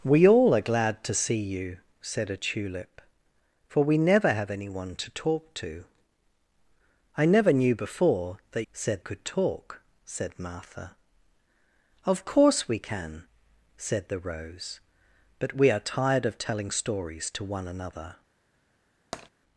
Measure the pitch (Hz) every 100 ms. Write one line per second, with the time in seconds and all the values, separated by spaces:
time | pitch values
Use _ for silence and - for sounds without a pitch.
0 | 135 151 185 233 254 117 101 117 110 107
1 | - 107 - 113 101 92 92 92 _ _
2 | - - 104 98 - 113 101 90 - -
3 | _ _ _ _ _ _ _ 151 143 156
4 | 160 208 190 107 101 101 101 95 92 90
5 | - - 160 160 156 - 82 82 - _
6 | _ _ _ _ _ _ _ _ _ _
7 | _ - 156 208 202 139 127 117 - -
8 | 175 98 87 92 _ - 113 - - 98
9 | - 101 - - 175 80 _ - _ _
10 | - - 98 - 87 87 - - 90 _
11 | _ _ _ _ _ _ _ _ _ _
12 | - 185 - 285 285 277 - 110 - 101
13 | 80 80 - _ _ _ _ _ - 110
14 | 90 95 90 80 80 92 - - _ _
15 | _ _ _ _ 131 135 139 107 - -
16 | 135 135 120 - - 107 101 - - 101
17 | 85 80 - - 98 98 90 92 92 78
18 | 82 - _ _ _ _ _ _ _ _
19 | _ - - _ _